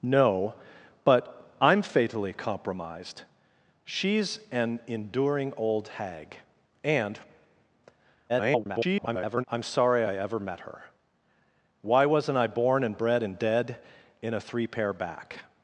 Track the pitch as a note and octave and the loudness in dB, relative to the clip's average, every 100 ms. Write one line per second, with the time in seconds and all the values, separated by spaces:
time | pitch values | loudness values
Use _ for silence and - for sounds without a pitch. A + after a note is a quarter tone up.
0 | B2 C#3 B2+ F#2+ G#2 - - - - _ | 4 6 6 4 -2 -6 -20 -20 -20 _
1 | - B2 - - - - C3+ G3 F#3+ C#3+ | 4 4 4 -18 -20 4 4 6 4 2
2 | A#2 A2+ G2 - - G2 - F#2 E2 E2+ | 2 0 -6 -4 -6 -4 -4 -6 -8 -10
3 | F2+ - - _ _ _ _ _ - - | -14 -16 -20 _ _ _ _ _ -10 -2
4 | F#3+ G#3+ F#3+ - - B2 A#2 A#2 - A2+ | 0 0 -2 -8 -6 -2 -2 -4 -6 -8
5 | G#2+ A#2+ C#3 C#3+ C#3 C#3 A2 G#2+ G#2 - | -4 -2 0 0 -4 -4 -2 -2 -4 -8
6 | G2+ E2 D#2 - - _ _ _ C#3+ D3 | -8 -8 -14 -20 -20 _ _ _ -2 0
7 | G#2 G#2+ - - _ _ _ _ - _ | -2 -6 -16 -20 _ _ _ _ -20 _
8 | _ _ _ B2 A2 B2+ G2+ G2 E3 G3 | _ _ _ 0 2 0 0 -2 0 0
9 | - G#2 G2+ A#2+ B2+ A#2+ A2 - B2 B2 | -2 -4 -2 -4 -2 -6 -2 2 4 4
10 | A2 F#2+ G2 A2 F#2+ F2 - - - _ | 2 -2 -4 -4 -6 -10 -14 -16 -20 _
11 | _ _ _ _ _ _ _ _ G#2 B2+ | _ _ _ _ _ _ _ _ 2 4
12 | C#3+ D3+ C#3+ C3+ A#2 A#2 B2 C3 A#2+ G#2 | 6 2 2 0 0 2 2 2 0 0
13 | A2+ A#2+ G#2+ F2+ A2+ A2+ B2+ A#2+ - - | 0 2 0 -2 0 0 0 -8 -18 -20
14 | - _ A2+ A2 - A#2+ A2+ A#2 G#2 F#2 | -20 _ -4 -4 -4 -4 -4 -2 -4 -2
15 | F2+ D#2 - - - _ | -8 -8 -16 -18 -18 _